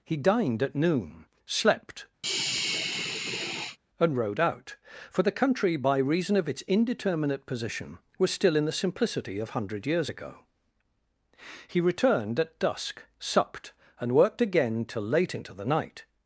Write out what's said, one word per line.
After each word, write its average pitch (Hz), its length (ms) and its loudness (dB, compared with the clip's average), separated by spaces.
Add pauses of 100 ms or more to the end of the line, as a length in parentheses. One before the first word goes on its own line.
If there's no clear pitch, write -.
He 165 120 -4
dined 147 460 2
at 139 120 -2
noon, 117 500 0 (200)
slept, - 600 0 (2000)
and 160 160 2
rode 110 240 0
out, - 360 -2 (340)
for 190 120 0
the 196 100 2
country 233 440 2
by 135 220 2
reason 170 380 2
of 160 120 0
its 127 140 -6
indeterminate 185 840 0
position 113 520 -6 (200)
was 185 120 4
still 165 260 4
in 151 80 2
the 151 80 -2
simplicity 175 680 -2
of 110 120 -4
hundred 104 360 -4
years 156 240 0
ago. 71 360 -12 (1200)
He 180 120 2
returned 165 600 2
at - 180 -4
dusk, - 460 -4 (140)
supped, - 540 -2 (280)
and 123 140 -2
worked 196 260 6
again 131 440 2
till 110 180 -6
late 151 320 0
into - 180 -10
the 98 140 -8
night. 139 400 -2 (180)